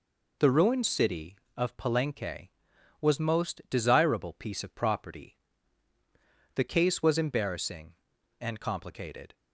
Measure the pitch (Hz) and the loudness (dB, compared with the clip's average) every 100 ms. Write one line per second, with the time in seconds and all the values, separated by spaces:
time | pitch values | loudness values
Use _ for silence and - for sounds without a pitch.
0 | _ _ _ _ 143 135 202 262 240 - | _ _ _ _ 4 6 4 2 -2 0
1 | 117 82 80 101 _ - 123 - 123 120 | 0 0 -8 -16 _ -4 -4 -2 0 0
2 | 143 - 92 73 - _ _ _ _ _ | 0 -4 -8 -8 -14 _ _ _ _ _
3 | 151 147 156 165 175 - - 127 113 131 | 0 2 2 0 -2 -8 -4 0 4 4
4 | 165 107 85 - 107 101 98 - 113 104 | 4 0 -4 -10 -8 -8 -10 -4 -2 -2
5 | - - - _ _ _ _ _ _ _ | -6 -14 -18 _ _ _ _ _ _ _
6 | _ _ _ _ _ - 131 170 175 175 | _ _ _ _ _ -4 0 2 2 2
7 | 160 151 156 120 101 87 - 85 80 _ | 2 2 0 -2 -2 -4 -8 -10 -14 _
8 | _ _ _ _ 117 107 - 95 92 - | _ _ _ _ -8 -6 -4 -4 -8 -10
9 | 85 65 71 - _ | -12 -12 -16 -20 _